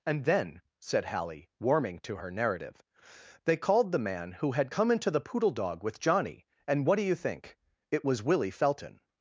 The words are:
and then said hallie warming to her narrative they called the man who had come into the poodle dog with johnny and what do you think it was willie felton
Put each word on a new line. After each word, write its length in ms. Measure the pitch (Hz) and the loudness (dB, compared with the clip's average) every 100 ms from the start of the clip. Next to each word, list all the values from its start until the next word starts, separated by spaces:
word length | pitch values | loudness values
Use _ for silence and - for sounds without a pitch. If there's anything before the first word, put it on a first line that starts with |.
and 220 | - 151 | 0 0
then 380 | 131 185 87 78 _ _ | 2 2 0 -10 _ _
said 260 | - 117 | 0 0
hallie 420 | 92 98 85 78 80 _ | 0 -4 -4 -8 -16 _
warming 400 | 117 156 113 - | 2 2 2 -6
to 160 | - | -8
her 160 | 98 92 | -8 -6
narrative 500 | 95 117 87 73 - _ _ - - - - | -2 0 -2 -6 -14 _ _ -20 -20 -20 -4
they 100 | - | 0
called 360 | 165 - 214 208 | 0 4 4 4
the 100 | 170 | 0
man 300 | 104 92 87 | -2 -4 -8
who 220 | 90 147 | -2 -2
had 180 | 127 131 | 0 0
come 240 | - 233 | 2 2
into 180 | 233 202 | 2 2
the 80 | 151 | 0
poodle 320 | - 240 220 | -2 0 0
dog 320 | 110 92 85 | 2 -4 -2
with 160 | 104 - | -6 -2
johnny 480 | 160 180 107 55 _ _ - | 0 0 0 -10 _ _ -2
and 180 | 143 139 | 0 2
what 120 | 202 | 2
do 40 | |
you 140 | 196 170 | 2 0
think 400 | 131 82 - - _ _ _ | -2 -6 -12 -20 _ _ _
it 160 | 151 | -2
was 180 | 139 120 | 0 0
willie 300 | 107 175 98 | 0 0 0
felton 480 | - 143 143 69 50 _ _ | 0 0 0 -8 -18 _ _